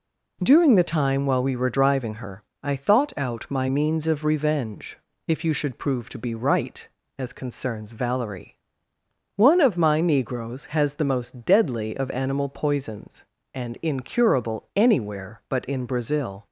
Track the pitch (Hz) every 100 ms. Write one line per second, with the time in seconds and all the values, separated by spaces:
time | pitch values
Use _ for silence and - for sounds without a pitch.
0 | _ _ _ _ 185 302 330 202 170 160
1 | 139 139 139 127 131 123 127 135 135 139
2 | 120 107 101 95 _ _ 143 135 - 220
3 | 285 - 127 117 - 135 131 135 151 160
4 | 156 147 151 151 151 151 113 92 - -
5 | _ _ - 160 165 151 143 - 143 127
6 | 113 120 117 113 127 175 135 - - _
7 | _ - 131 - 127 - 127 110 104 110
8 | 123 127 110 92 - _ _ _ _ _
9 | _ _ _ - 233 359 277 170 160 151
10 | 170 143 123 123 117 117 - 156 147 -
11 | 143 131 120 123 120 202 175 117 110 -
12 | 127 127 135 139 143 - 147 147 131 104
13 | - - _ _ _ 131 120 120 165 135
14 | - - 233 139 113 110 _ - 247 165
15 | 104 101 92 113 _ 131 127 135 120 123
16 | 117 151 113 98 _